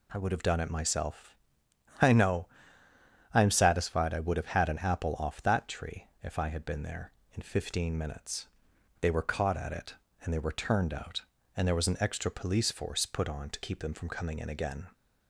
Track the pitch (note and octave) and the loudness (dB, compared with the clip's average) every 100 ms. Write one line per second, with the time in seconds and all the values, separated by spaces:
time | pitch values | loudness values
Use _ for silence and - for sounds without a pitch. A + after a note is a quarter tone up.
0 | _ G2+ F#2+ F2 F#2 E2+ D#2+ D#2+ D#2+ D#2 | _ -4 -2 0 2 2 0 -2 0 0
1 | D2+ - - _ _ _ _ _ _ - | -2 -6 -20 _ _ _ _ _ _ 4
2 | C#3 A#2 F#2+ F2 E2+ - - - - _ | 6 8 6 2 -4 -18 -20 -20 -20 _
3 | - _ _ A#2+ G2+ - F2+ F2 - F2+ | -20 _ _ 4 6 8 6 6 0 0
4 | D#2+ E2+ E2 D#2+ - F#2+ D#2+ D#2 F#2 F2 | 0 0 0 -2 2 2 2 2 0 0
5 | D#2+ - D2+ - G2 A#2 - - - E2 | -2 -2 -6 -2 0 0 0 -10 -10 -12
6 | - _ - - D#2 D#2+ D2+ D2+ D#2 E2 | -18 _ -8 -4 -2 -4 -4 -6 -6 -8
7 | E2+ _ _ - - G2 - F2 E2+ D#2+ | -12 _ _ -14 -2 -2 -2 -2 0 -2
8 | D#2 - - - - _ _ _ _ _ | -4 -8 -10 -10 -10 _ _ _ _ _
9 | F2 D#2+ - - G2 F2 - D#2+ - - | 2 2 0 0 0 0 -4 -8 -10 -20
10 | _ _ - D#2+ D#2 - - G#2+ E2+ C#2 | _ _ -2 -2 -2 -4 0 2 2 -2
11 | - - _ _ _ - F#2 E2+ F2+ F2+ | -8 -12 _ _ _ 0 2 2 2 0
12 | G#2 - - - F2+ G2+ - - - - | -2 0 -6 -4 0 0 0 -4 -6 -4
13 | - - E2 D2 C#2+ - - F#2 D#2 D2+ | -4 -2 -2 -4 -8 -10 -8 -6 -6 -6
14 | E2+ - E2+ D#2 D#2+ D2+ D#2 C#2 F#2 _ | -8 -6 -6 -6 -8 -4 -4 -6 -12 _
15 | _ _ | _ _